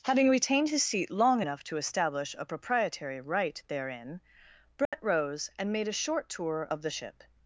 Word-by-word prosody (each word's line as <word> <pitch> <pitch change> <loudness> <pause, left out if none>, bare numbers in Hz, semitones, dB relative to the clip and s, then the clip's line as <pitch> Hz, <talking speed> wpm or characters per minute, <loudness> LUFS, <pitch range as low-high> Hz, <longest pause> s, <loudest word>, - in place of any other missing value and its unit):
Having 265 0 +6
retained 275 +3 +5
his 300 -2 +4
seat 200 -6 0
long 235 +5 +5
enough 140 -8 -3
to 160 - -6
establish 145 -1 -1
a 140 - -6
proprietary 155 - -2
right 155 +3 -1
therein, 135 +3 -7 0.6
Brett 295 +2 -1
rose 150 -7 0
and 200 +2 -2
made 215 0 -1
a - - -2
short 305 +7 -1
tour 160 -3 -4
of 155 0 -4
the 155 - -2
ship. - - -8
170 Hz, 175 wpm, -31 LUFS, -, 0.6 s, Having